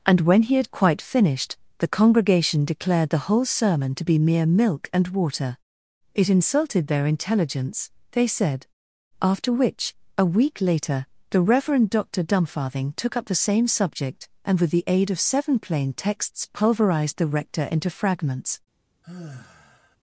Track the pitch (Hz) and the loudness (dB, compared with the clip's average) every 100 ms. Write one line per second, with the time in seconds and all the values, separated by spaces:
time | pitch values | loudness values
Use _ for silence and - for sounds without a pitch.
0 | - 185 160 202 226 262 - - 185 151 | 4 4 6 4 4 0 0 2 2 2
1 | - 262 185 131 - - - _ 165 - | -2 2 2 0 -6 -12 -18 _ -4 4
2 | 220 233 196 180 160 156 147 160 185 170 | 4 6 4 2 2 0 -2 -2 0 0
3 | 156 151 - 220 254 - 220 156 135 139 | 2 -2 0 0 0 -2 0 0 -2 -4
4 | 160 156 156 165 160 180 233 143 - 180 | 0 2 4 2 2 2 2 -2 -2 -2
5 | 180 190 165 - 131 123 _ _ _ _ | -2 -2 -4 -2 -6 -6 _ _ _ _
6 | _ - 190 185 - 285 311 185 147 143 | _ -2 2 2 2 0 0 -2 0 -2
7 | 147 156 - 220 156 139 127 - - - | 0 -2 -2 -2 -2 -4 -6 -8 -12 -16
8 | _ 240 240 - 180 135 - _ _ _ | _ -2 -2 0 -2 -2 -10 _ _ _
9 | _ - 190 190 - 240 247 - - - | _ -2 -2 0 -2 0 0 -2 -10 -10
10 | - - 185 185 285 - 185 160 - 135 | -10 -2 0 2 0 0 0 0 -2 -4
11 | 135 - _ 190 175 254 294 277 214 220 | -6 -18 _ 0 2 2 2 0 2 0
12 | - - 165 196 165 156 131 135 135 - | -2 -6 0 0 0 -4 -4 -4 -6 -4
13 | 233 247 - 185 - 208 240 - 185 - | -6 -6 -4 -2 0 0 0 0 -2 -2
14 | 135 - - - - 185 170 170 175 180 | -8 -8 -20 -12 -2 0 2 0 0 0
15 | 196 175 - 269 294 254 - 156 135 - | 0 -2 -2 -2 0 -2 -2 -2 -2 -4
16 | 202 208 - - - - 214 226 208 160 | -6 -4 -8 -8 -12 -2 0 2 2 2
17 | 151 - 160 147 - - 143 160 180 - | -2 -2 -2 -2 -4 -6 -2 -2 -2 -2
18 | 202 180 143 131 - - _ _ _ _ | -4 -2 -4 -4 -8 -12 _ _ _ _
19 | - 180 165 127 - - _ _ _ _ | -18 -14 -14 -16 -20 -20 _ _ _ _
20 | _ | _